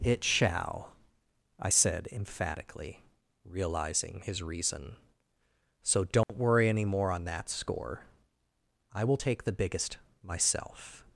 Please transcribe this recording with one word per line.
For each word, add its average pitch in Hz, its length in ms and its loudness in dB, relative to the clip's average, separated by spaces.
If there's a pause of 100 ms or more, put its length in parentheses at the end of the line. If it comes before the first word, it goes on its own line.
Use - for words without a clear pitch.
"It 120 220 2
shall," - 720 0 (640)
I 98 100 0
said 85 440 4
emphatically, - 920 -6 (380)
realizing 85 760 -2
his 90 240 -6
reason: 82 500 -6 (880)
"so 98 220 2
don't 107 320 2
worry 117 320 6
any 107 160 2
more 98 260 2
on 87 140 -2
that 85 240 -6
score. - 560 -6 (880)
I 101 100 0
will 131 160 4
take - 280 -2
the 107 80 0
biggest - 440 -2 (260)
myself." - 800 -4 (120)